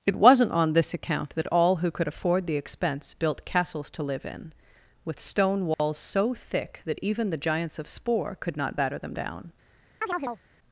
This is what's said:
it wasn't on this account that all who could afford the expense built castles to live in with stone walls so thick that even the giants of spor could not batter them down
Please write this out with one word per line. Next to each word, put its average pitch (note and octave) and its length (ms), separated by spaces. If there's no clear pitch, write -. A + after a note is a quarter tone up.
it G3 80
wasn't A#3 360
on D#3+ 220
this D#3+ 200
account D3+ 420
that D#3+ 120
all F3 300
who E3 140
could E3+ 160
afford F3 400
the D#3+ 80
expense C#3+ 640
built - 280
castles E3 460
to - 120
live C#3 220
in - 260
with D#3+ 140
stone G3 480
walls D3+ 300
so G#3+ 360
thick - 520
that D#3+ 160
even G#3 280
the E3 80
giants D#3+ 400
of D3+ 100
spor - 520
could D3+ 180
not C#3+ 200
batter C#3 220
them - 160
down - 400